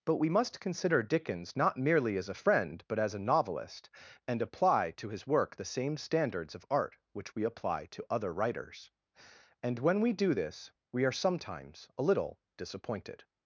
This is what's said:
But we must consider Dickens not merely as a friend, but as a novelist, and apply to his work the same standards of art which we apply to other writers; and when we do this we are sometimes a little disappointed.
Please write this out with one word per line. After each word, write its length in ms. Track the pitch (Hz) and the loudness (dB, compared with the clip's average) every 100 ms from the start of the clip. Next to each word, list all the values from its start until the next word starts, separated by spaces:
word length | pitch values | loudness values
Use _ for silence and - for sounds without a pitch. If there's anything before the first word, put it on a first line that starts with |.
But 120 | - | 0
we 140 | 156 156 | 2 4
must 300 | 185 247 - | 2 2 -4
consider 440 | 190 175 180 156 | -6 -2 2 2
Dickens 520 | 110 165 - 90 85 | 4 0 0 -6 -6
not 220 | 131 170 - | 0 0 2
merely 400 | 135 165 117 98 | 2 4 4 0
as 100 | 92 | -2
a 60 | |
friend, 540 | 92 - 175 85 85 - | 0 4 4 2 -6 -4
but 140 | 107 | 0
as 140 | 107 | 0
a 40 | 101 | 0
novelist, 680 | 104 156 110 78 - - - - - - - | 2 2 2 -4 -8 -14 -20 -20 -20 -14 -6
and 120 | 120 | -2
apply 520 | 107 - 185 123 87 | -2 2 4 4 2
to 160 | - 107 | -4 -8
his 180 | 104 - | -8 0
work 300 | 143 107 - | 2 2 -4
the 80 | |
same 320 | 98 - 135 151 | -6 -4 -4 -4
standards 580 | - 160 139 95 82 | 0 0 0 -2 -8
of 100 | 92 - | -12 -2
art 240 | 139 98 _ _ | 0 0 _ _
which 240 | 104 95 | -12 -8
we 80 | - | -2
apply 440 | 110 - 98 80 78 | -2 -2 -2 -2 -6
to 200 | - - | -12 -4
other 240 | 117 101 | -2 -2
writers; 580 | 85 113 80 - - - _ _ _ - - _ _ | -2 -2 -2 -10 -16 -20 _ _ _ -20 -20 _ _
and 200 | 123 120 | -4 0
when 180 | 147 202 | 2 4
we 120 | 233 | 2
do 220 | 196 196 | 2 2
this 380 | 110 78 - - _ _ | 2 -2 -6 -20 _ _
we 120 | 123 | 0
are 80 | 131 | 0
sometimes 760 | - 190 180 - 80 69 - - - | 2 0 0 -6 -10 -12 -20 -14 -2
a 60 | |
little 360 | 147 160 78 - _ - | 2 2 0 -8 _ -12
disappointed. 640 | 92 - - 107 - - - _ | -10 -8 -6 -6 -8 -14 -18 _